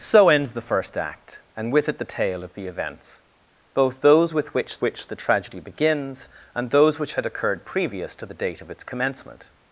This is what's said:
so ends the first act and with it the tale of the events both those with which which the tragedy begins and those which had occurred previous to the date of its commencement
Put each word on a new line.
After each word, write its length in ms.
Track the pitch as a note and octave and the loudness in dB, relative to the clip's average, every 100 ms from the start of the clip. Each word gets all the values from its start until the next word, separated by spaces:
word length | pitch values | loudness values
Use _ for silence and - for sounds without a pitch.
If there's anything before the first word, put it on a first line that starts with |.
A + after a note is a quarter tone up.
so 260 | - G#3+ F#3 | 6 6 8
ends 240 | D3 C#3 | 6 2
the 120 | A#2 | -8
first 320 | - G2+ - - | -2 -2 -2 -6
act 440 | D#2 - - - _ | -6 -10 -20 -20 _
and 160 | - A2+ | -8 0
with 160 | C#3+ D3 | 0 0
it 120 | - | -6
the 120 | - | -10
tale 320 | - G#2 F#2 | -2 -2 -2
of 120 | F2+ | -8
the 100 | - | -10
events 560 | F#2 F2 D#2 D2 - - _ _ _ _ _ | -8 -6 -8 -10 -18 -18 _ _ _ _ _
both 260 | - C3 B2+ | 0 0 4
those 320 | D3 D#3 E3 | 6 6 4
with 220 | D#3 - | -2 -2
which 260 | C3 - - | -4 -4 -4
which 280 | A#2+ - - | -4 -4 -12
the 80 | G#2 | -6
tragedy 460 | - G#2+ F#2+ F#2 | 0 0 0 -14
begins 680 | D#2+ - D#3 D3+ C3+ C3 - - - | -16 -2 0 0 -4 -12 -16 -20 -12
and 160 | A#2+ B2 | -8 0
those 300 | C#3+ D#3 D3 | 4 4 2
which 140 | D3 | -4
had 120 | - A2+ | -4 -6
occurred 380 | - A2 F#2+ | -4 -2 -2
previous 500 | - F#3+ E3+ G2 E2 - | -4 -4 -4 -4 -8 -10
to 100 | G2+ | -14
the 80 | |
date 260 | F2+ F#2+ E2+ | -6 -6 -6
of 100 | D#2+ | -14
its 140 | F2 | -14
commencement 680 | - B2 C3 C3 - A#2 - _ _ | -10 -4 -4 -4 -16 -20 -20 _ _